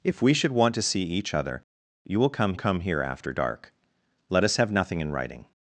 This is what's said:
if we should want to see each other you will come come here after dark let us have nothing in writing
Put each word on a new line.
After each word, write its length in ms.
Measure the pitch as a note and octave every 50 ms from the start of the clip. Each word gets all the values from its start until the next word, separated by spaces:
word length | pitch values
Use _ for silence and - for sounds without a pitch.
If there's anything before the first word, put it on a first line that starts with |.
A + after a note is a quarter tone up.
| _
if 160 | F#2 F2 -
we 120 | A#2 B2+ D3+
should 180 | - - D3+
want 220 | C3 A#2+ A#2 A#2 A#2
to 60 | A2+
see 220 | G#2 - - G2+ F#2
each 300 | E2+ F2 G2 G#2 - -
other 280 | D2+ C#2 C#2 B1 B1+ _ _ _ _ _ _ _ _ _
you 140 | - F#2+ G#2+
will 100 | B2+ C#3
come 260 | - - A2 G2 F#2
come 280 | - - G#2 F#2 F2+
here 200 | F2 G2 E2 D2
after 320 | C2+ C2+ C2 - - C#2+
dark 400 | B1+ C2 C2+ A#1+ A1+ - - - _ _ _ _ _ _ _ _ _ _ _ _
let 140 | F#2 F#2
us 140 | G2 G#2+ -
have 140 | - A#2+ G#2+
nothing 280 | G#2 G2 F#2 - F2+ E2
in 120 | D#2 D2+
writing 340 | D2 C2+ B1+ B1 B1+ A#1+ G#1 _ _ _ _